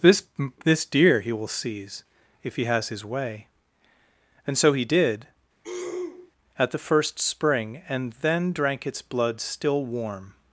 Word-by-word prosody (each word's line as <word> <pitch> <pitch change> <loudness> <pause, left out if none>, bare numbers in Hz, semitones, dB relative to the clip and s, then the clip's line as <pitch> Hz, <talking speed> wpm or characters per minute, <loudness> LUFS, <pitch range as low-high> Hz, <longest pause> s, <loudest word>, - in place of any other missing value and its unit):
This 185 +3 +9 0.4
this 160 -1 +5
deer 165 +6 +6
he 115 - -5
will 110 -1 -4
seize, 100 -5 -6 0.4
if - - -8
he 125 - -1
has 115 -2 0
his 105 -2 -9
way. 115 -2 -6 1.0
And 140 -1 -2
so 150 0 +7
he 130 -3 0
did, 125 -6 +2 1.3
at - - +2
the - - -3
first 155 -1 +1
spring, 130 -3 0
and 130 -3 -4
then 165 +7 0
drank 140 -4 -1
its 140 - -5
blood 115 -3 -2
still 145 +1 -1
warm. 105 -5 -7
130 Hz, 150 wpm, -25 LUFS, 115-155 Hz, 1.3 s, This